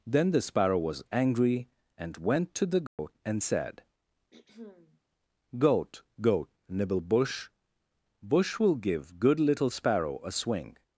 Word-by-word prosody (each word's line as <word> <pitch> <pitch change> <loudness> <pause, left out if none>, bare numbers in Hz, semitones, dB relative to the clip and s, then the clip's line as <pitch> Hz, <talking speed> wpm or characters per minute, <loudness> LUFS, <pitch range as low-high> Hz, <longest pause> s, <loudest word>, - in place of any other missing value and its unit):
Then 150 +10 +3
the 150 -5 +3
sparrow 95 -3 +2
was 80 -5 -4
angry, 125 0 +2 0.3
and 85 -1 -10
went 165 - 0
to 200 - +1
the 185 0 +1
goat 125 - -11
and 110 -1 -2
said," - - -2 1.7
Goat, - - +2 0.2
goat, - - +2 0.2
nibble 95 +1 -1
bush, 115 +10 0 0.7
bush 180 - +1
will 205 -6 +5
give 90 - -4
good 145 +6 +4
little 145 -3 +3
sparrow 120 - -1
a - - -8
swing." - - -3
120 Hz, 130 wpm, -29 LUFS, 95-145 Hz, 1.7 s, will